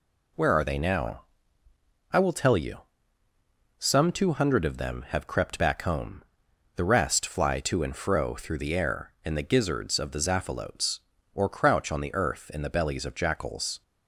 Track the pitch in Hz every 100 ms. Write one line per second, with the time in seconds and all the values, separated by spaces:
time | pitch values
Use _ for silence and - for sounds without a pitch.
0 | _ _ _ - 156 82 71 69 85 92
1 | 58 53 _ _ _ _ _ _ _ _
2 | _ 170 190 - 135 101 64 - _ _
3 | _ _ _ _ _ _ _ _ - 139
4 | 170 - 190 147 143 123 78 64 64 62
5 | 65 76 - - 92 - 78 - - 76
6 | 57 - _ _ _ _ _ - 90 117
7 | 69 - - - 73 67 - 92 69 67
8 | - 87 65 60 - 76 71 87 76 78
9 | - _ - 78 71 127 95 64 52 -
10 | 73 73 80 92 - 62 50 - - -
11 | _ _ _ - 98 - 147 92 - 73
12 | 71 95 80 - - 76 73 85 78 67
13 | 67 - 82 78 58 53 - - _ _